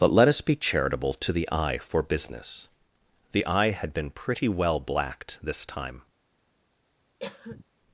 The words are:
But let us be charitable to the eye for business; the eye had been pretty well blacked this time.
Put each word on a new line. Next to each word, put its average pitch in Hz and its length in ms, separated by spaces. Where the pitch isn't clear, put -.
But 87 100
let 110 160
us 147 140
be 151 140
charitable 67 580
to - 180
the 85 200
eye 76 260
for - 240
business; - 680
the 101 120
eye 101 240
had 87 240
been 73 160
pretty 123 400
well 87 300
blacked 69 640
this - 220
time. 65 380